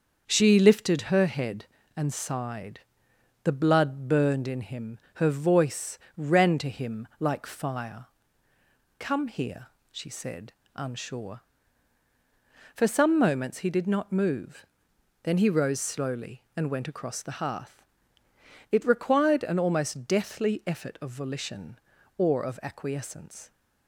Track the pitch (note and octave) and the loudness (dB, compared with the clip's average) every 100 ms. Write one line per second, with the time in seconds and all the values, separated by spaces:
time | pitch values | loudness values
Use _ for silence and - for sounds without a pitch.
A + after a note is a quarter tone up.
0 | _ _ - - G#3+ G3+ F#3+ A3 - E3 | _ _ -4 4 8 10 10 8 2 -2
1 | - F#3+ F#3 C3+ A#2+ G#2 - _ _ - | 2 2 2 0 -4 -6 -14 _ _ -4
2 | D3 - - C3 A#2+ A2+ G2 A2 _ _ | -4 -4 -6 -6 -6 -8 -12 -16 _ _
3 | _ _ _ _ - C3+ D#3 D#3+ D3 C3+ | _ _ _ _ -4 0 4 4 4 -2
4 | C3 D3+ C#3+ C#3 C3 B2+ A2 A#2+ A2+ A2+ | 0 2 4 0 -2 -6 -8 -10 -10 -12
5 | _ - D#3+ C#3 D#3 F3 D3+ - - - | _ 0 0 2 4 4 4 -2 -12 -14
6 | - - D3 F3+ F#3 D#3 C#3+ - B2 A2 | -18 -8 2 6 6 4 -2 -6 -8 -8
7 | A#2 _ D#3 C3+ - - C#3+ B2+ A#2 A2 | -12 _ -2 -2 -8 -8 -6 -6 -10 -12
8 | B2 _ _ _ _ _ _ _ _ _ | -20 _ _ _ _ _ _ _ _ _
9 | - C#4+ C4+ - B2 - B2 _ _ - | -4 -4 -4 -4 -6 -8 -18 _ _ -16
10 | - - B2+ F2 A2 _ _ - C3+ A#2+ | -14 -12 -10 -12 -16 _ _ -10 -10 -10
11 | - B2 G#2 A#2 _ _ _ _ _ _ | -10 -10 -10 -14 _ _ _ _ _ _
12 | _ _ _ _ _ _ - - A3+ - | _ _ _ _ _ _ -20 -2 0 4
13 | D#4 D#4+ G#3 C3+ B2+ - F#3 F3+ F3+ G3 | 4 4 4 2 -4 -4 -2 -2 0 -2
14 | - F#3+ G3 C3 - - _ _ _ _ | -2 0 0 -2 -8 -18 _ _ _ _
15 | _ _ - F3 G#3+ D#3 C#3 C3+ - - | _ _ -2 2 4 4 2 -2 -4 -4
16 | C3+ B2 A#2 B2+ _ - D3+ C3+ B2+ - | -4 -4 -10 -16 _ -6 -4 -4 -6 -8
17 | B2+ - - C3 D3+ A2 - _ _ _ | -10 -10 -12 -6 -6 -6 -10 _ _ _
18 | _ _ _ _ - - _ A3 A#3 A#3 | _ _ _ _ -20 -20 _ 0 2 0
19 | - C4+ D#4 D4 - F3+ F3+ E3 C#3+ C#3 | 4 4 4 2 0 0 2 0 -2 -8
20 | A#2+ G3 G3 - G#3+ G#3+ - D#3 - - | -2 -2 -2 -4 -2 -2 -6 -6 -10 -12
21 | C#3+ B2+ C3+ C#3 - A2 D#2+ - _ _ | -12 -8 -8 -8 -8 -10 -14 -18 _ _
22 | _ - F3 C3 B2+ B2 C#3 - C#3+ C#3 | _ -2 2 2 -2 -8 -12 -8 -6 -6
23 | - - - - - _ _ _ | -8 -14 -18 -20 -20 _ _ _